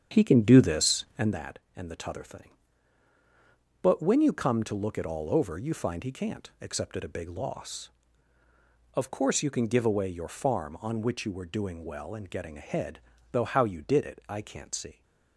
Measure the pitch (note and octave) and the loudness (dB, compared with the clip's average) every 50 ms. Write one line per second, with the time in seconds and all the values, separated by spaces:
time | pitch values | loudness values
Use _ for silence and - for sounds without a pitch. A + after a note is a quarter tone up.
0 | _ _ - A3 G#3+ - C#3+ A#2+ G#2 G2+ B2+ C3 A#2+ F2 D#2 D2+ - - - - | _ _ 4 4 6 8 6 6 10 12 10 10 10 8 2 2 2 2 0 0
1 | - _ _ - A2+ G#2+ G2 E2 C#2 C2+ - - _ _ _ - F#2 E2 D#2+ - | -4 _ _ -2 0 0 0 -2 -8 -10 -14 -18 _ _ _ -12 -10 -10 -10 -8
2 | - E2+ - - - - - - - - _ _ _ _ _ _ _ _ _ _ | -8 -8 -8 -8 -12 -14 -18 -20 -20 -20 _ _ _ _ _ _ _ _ _ _
3 | _ _ _ _ _ _ _ _ _ _ _ _ _ _ _ _ - F3+ F#3 - | _ _ _ _ _ _ _ _ _ _ _ _ _ _ _ _ 2 2 2 4
4 | D3+ E3+ A#3 D4 D#4 C#4 F3 - - C#3 A#2 A2+ A2 - A2 G2+ G2+ A2 - - | 2 2 4 6 4 4 2 2 0 0 2 2 0 -2 -4 -4 -4 -4 -4 -4
5 | E2 D#2+ D#2+ D#2 D#2 D#2 - D#3+ C#3+ F2+ D#2 F2+ A#2+ D#3 D#3 - - F#2+ F2 E2+ | -6 -4 -6 -6 -2 0 0 0 0 0 -6 -8 -6 -6 -6 -4 -4 -6 -4 -4
6 | - C3 C3+ - G3+ A3 - A2+ - - _ _ - G#2 - - G2 - - F#2+ | -8 -8 -6 -6 -6 -6 -6 -10 -14 -20 _ _ -12 -8 -6 -6 -6 -4 -6 -8
7 | F2 E2 - F2+ E2+ E2+ E2+ F#2 C3+ C3 - - - - - - - - _ _ | -8 -6 -8 -8 -10 -8 -8 -6 -6 -6 -6 -10 -12 -12 -14 -14 -14 -16 _ _
8 | _ _ _ _ _ _ _ _ _ _ _ _ _ _ _ _ _ _ _ D3 | _ _ _ _ _ _ _ _ _ _ _ _ _ _ _ _ _ _ _ -4
9 | C3 - - - C4+ C4+ - - - C#3+ - C3 A#2 G#2+ A2+ B2 A2+ A2+ G2+ G#2 | -4 -4 -2 0 0 2 2 2 -2 0 0 0 0 2 2 4 4 4 2 2
10 | G2 F#2+ F2 E2+ E2 D#2+ - - - C#3 A#2 F#2 D#2 D2+ D#2+ - - A2 A#2 A2 | -2 -2 -4 -8 -10 -10 -10 -2 0 0 0 0 -4 -6 -10 -8 -6 -4 -4 -2
11 | G#2 B2 A#2+ - - A2 F2+ F#2 F2+ E2+ - A2 G2+ F#2+ E2+ E2 D#2+ E2 D2+ D2 | -2 -2 -4 -2 -6 -6 -6 -6 -10 -6 -4 -4 -4 -4 -6 -8 -10 -10 -10 -10
12 | D2 D#2+ G#2+ A2 G2+ F2+ - F#2+ E2+ D#2+ D2+ C#2+ - - - E3 G#2 D2+ - - | -10 -10 -10 -12 -12 -8 -8 -8 -8 -8 -12 -14 -10 -6 -4 -4 -4 -6 -10 -16
13 | - - _ _ _ _ - B2 A#2 - - C#3 B2 G#2+ F2+ D#2 D#2 - C3 D3 | -20 -20 _ _ _ _ -2 -2 0 2 4 2 2 2 0 -8 -2 2 2 2
14 | - C#2 - - - - G#2 G#2+ G#2+ - - D2+ - - - - - D#2 - _ | 2 -2 -12 -14 -12 -8 -8 -8 -8 -10 -16 -16 -10 -8 -8 -8 -8 -12 -16 _
15 | _ _ _ _ _ _ _ | _ _ _ _ _ _ _